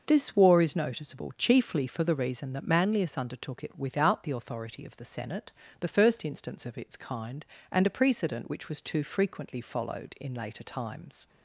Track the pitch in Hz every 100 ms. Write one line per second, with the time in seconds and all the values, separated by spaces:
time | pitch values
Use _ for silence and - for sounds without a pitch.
0 | - 302 - - 190 175 165 175 151 120
1 | 147 127 - - - 262 - 156 135 -
2 | 165 147 127 127 135 135 147 165 196 214
3 | 175 - 123 - - 123 - - 135 151
4 | 160 226 156 127 - 120 113 - - -
5 | 120 - 117 - - _ - _ 175 -
6 | 226 226 156 - - - 127 120 - -
7 | - 120 113 139 - - - 185 190 -
8 | 269 247 160 113 - - - 151 - 156
9 | 143 - 196 - 147 127 - 123 113 104
10 | - - 139 120 110 - - - 113 113
11 | 156 - - _